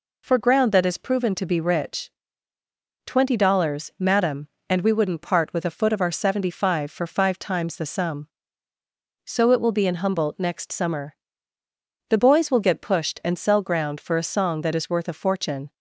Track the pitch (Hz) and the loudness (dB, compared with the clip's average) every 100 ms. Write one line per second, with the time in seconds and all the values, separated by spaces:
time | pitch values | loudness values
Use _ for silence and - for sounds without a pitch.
0 | _ _ - 254 240 269 247 190 180 - | _ _ 0 2 4 4 4 4 2 -4
1 | - 254 233 196 170 170 165 170 - - | -4 -2 0 -2 -2 0 0 -2 -2 -10
2 | - _ _ _ _ _ _ _ _ _ | -14 _ _ _ _ _ _ _ _ _
3 | - 262 269 226 190 196 160 147 - _ | -2 0 2 2 2 2 0 -4 -10 _
4 | 185 196 170 139 147 _ _ 185 202 220 | 0 2 0 -4 -10 _ _ 0 2 2
5 | 190 165 - 180 156 170 165 - 220 214 | 0 -2 0 0 0 -2 -4 -2 -2 0
6 | 175 - 196 202 180 - 190 165 147 - | -2 0 -2 0 -4 -2 -2 0 -4 -6
7 | 170 - 190 185 - 180 165 - 156 - | -4 0 0 -2 -4 -4 -4 -6 -6 -4
8 | 175 147 147 _ _ _ _ _ _ _ | -4 -4 -10 _ _ _ _ _ _ _
9 | _ _ - - 233 247 226 208 190 175 | _ _ -8 0 4 4 2 2 0 0
10 | 196 180 151 - 180 - - - 170 156 | -2 0 -2 -2 -4 -4 -12 -4 -2 -2
11 | 143 _ _ _ _ _ _ _ _ _ | -6 _ _ _ _ _ _ _ _ _
12 | _ 220 247 302 311 247 190 165 - 185 | _ 4 6 6 4 2 2 0 0 0
13 | 156 - 175 175 - 208 185 165 151 147 | 0 -6 -4 -2 2 2 2 -2 -2 -6
14 | - 165 160 202 185 160 160 165 - 170 | -2 -2 0 -2 -2 -2 -2 -2 -2 -4
15 | 170 160 190 190 - 139 147 _ | -4 -2 -2 -2 -4 -6 -8 _